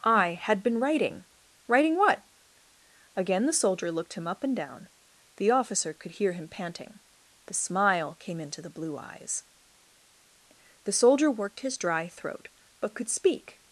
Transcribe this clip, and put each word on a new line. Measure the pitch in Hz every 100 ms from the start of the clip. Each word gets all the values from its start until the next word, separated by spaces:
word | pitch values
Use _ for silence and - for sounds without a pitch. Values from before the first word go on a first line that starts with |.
"I | 226 226 175
had | 170 - 208
been | 240 233
writing." | 269 311 165 - - _ _ _ -
"Writing | 240 320 339
what?" | 403 - _ _ _ _ _ _ _ _ _
Again | - 185 185
the | 269
soldier | 311 214 180 170
looked | 165 170
him | - 165
up | 180
and | 269
down. | 226 139 123 - _ _ _ _ -
The | 202
officer | 254 254 - 165
could | 156 170
hear | - 202
him | 175 160
panting. | - 175 175 - - _ _ _ _
The | -
smile | - - 180 202 180 151 170
came | - 165
into | 151 -
the | 170
blue | 156 160 139
eyes. | - - - - - _ _ _ _ _ _ _ _ _ _ _ _ _
The | -
soldier | - 240 269 311
worked | 220 202 -
his | 262 254
dry | 180 165 170
throat, | - - - - _ _ _
but | 214
could | - 247
speak. | - 381 - - - _